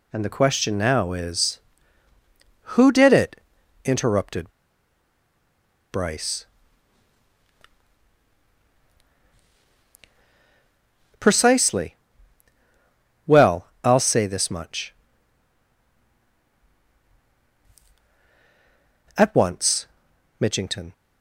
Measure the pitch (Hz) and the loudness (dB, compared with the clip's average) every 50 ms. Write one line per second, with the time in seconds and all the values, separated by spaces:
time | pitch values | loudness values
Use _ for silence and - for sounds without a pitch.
0 | _ _ - 110 107 101 - - 135 139 - - - 113 104 101 104 120 139 123 | _ _ -8 -6 -6 -6 0 0 0 2 2 -2 -4 -4 -4 -2 0 0 0 0
1 | 92 87 90 87 85 85 85 - - - - - _ _ _ _ _ _ _ _ | -2 -2 -6 -8 -8 -8 -6 -4 -4 -4 -6 -10 _ _ _ _ _ _ _ _
2 | _ _ _ _ _ _ _ _ _ _ _ _ _ - - - 254 269 247 254 | _ _ _ _ _ _ _ _ _ _ _ _ _ -4 2 4 4 4 6 6
3 | 269 277 240 139 95 - - _ _ _ _ _ _ _ _ _ _ - 131 123 | 6 6 6 4 2 -2 -8 _ _ _ _ _ _ _ _ _ _ -4 -4 -2
4 | - 123 104 98 - - - 92 85 - _ _ _ _ _ _ _ _ _ _ | -2 -2 -2 -2 -4 -4 -10 -12 -12 -12 _ _ _ _ _ _ _ _ _ _
5 | _ _ _ _ _ _ _ _ _ _ _ _ _ _ _ _ _ _ - 98 | _ _ _ _ _ _ _ _ _ _ _ _ _ _ _ _ _ _ -6 -6
6 | 90 82 78 78 - - - - - _ _ _ _ _ _ _ _ _ _ _ | -6 -6 -8 -10 -10 -10 -10 -10 -14 _ _ _ _ _ _ _ _ _ _ _
7 | _ _ _ _ _ _ _ _ _ _ _ _ - _ _ _ _ _ _ _ | _ _ _ _ _ _ _ _ _ _ _ _ -20 _ _ _ _ _ _ _
8 | _ _ _ _ _ _ _ _ _ _ _ _ _ _ _ _ _ _ _ _ | _ _ _ _ _ _ _ _ _ _ _ _ _ _ _ _ _ _ _ _
9 | _ _ _ _ _ _ _ _ _ _ _ _ _ _ _ _ _ _ _ _ | _ _ _ _ _ _ _ _ _ _ _ _ _ _ _ _ _ _ _ _
10 | - _ _ _ _ _ _ _ _ _ _ _ _ _ _ _ _ _ _ _ | -20 _ _ _ _ _ _ _ _ _ _ _ _ _ _ _ _ _ _ _
11 | _ _ _ _ - 214 202 - - 240 262 247 - - - 95 82 78 _ _ | _ _ _ _ 0 2 2 4 2 2 2 2 0 -2 -2 -4 -6 -8 _ _
12 | _ _ _ _ - _ _ _ _ _ _ _ _ _ _ _ _ _ _ _ | _ _ _ _ -20 _ _ _ _ _ _ _ _ _ _ _ _ _ _ _
13 | _ _ _ _ _ - 147 147 131 98 87 85 - _ _ _ - 123 123 135 | _ _ _ _ _ 4 6 6 6 6 2 -2 -8 _ _ _ 2 2 2 2
14 | - - - 120 104 95 98 92 - - - 85 80 _ - - - - _ _ | 2 0 -2 -2 -2 -2 -6 -6 -6 -6 -6 -10 -12 _ -12 -14 -14 -14 _ _
15 | _ _ _ _ _ _ _ _ _ _ _ _ _ _ _ _ _ _ _ _ | _ _ _ _ _ _ _ _ _ _ _ _ _ _ _ _ _ _ _ _
16 | _ _ _ _ _ _ _ _ _ _ _ _ _ _ _ _ _ _ _ _ | _ _ _ _ _ _ _ _ _ _ _ _ _ _ _ _ _ _ _ _
17 | _ _ _ _ _ _ _ _ _ _ _ _ _ _ _ _ _ _ _ _ | _ _ _ _ _ _ _ _ _ _ _ _ _ _ _ _ _ _ _ _
18 | _ _ _ _ _ _ _ _ _ _ _ _ _ _ _ _ _ _ _ _ | _ _ _ _ _ _ _ _ _ _ _ _ _ _ _ _ _ _ _ _
19 | _ _ _ - 208 - _ 139 101 87 - - - - - - - _ _ _ | _ _ _ 0 0 2 _ 2 2 2 -2 -4 -4 -4 -4 -4 -8 _ _ _
20 | _ _ _ _ _ _ _ _ 123 107 - - 98 87 - 98 87 85 - _ | _ _ _ _ _ _ _ _ -4 -2 -2 -4 -8 -8 -10 -12 -12 -18 -20 _
21 | _ _ _ _ | _ _ _ _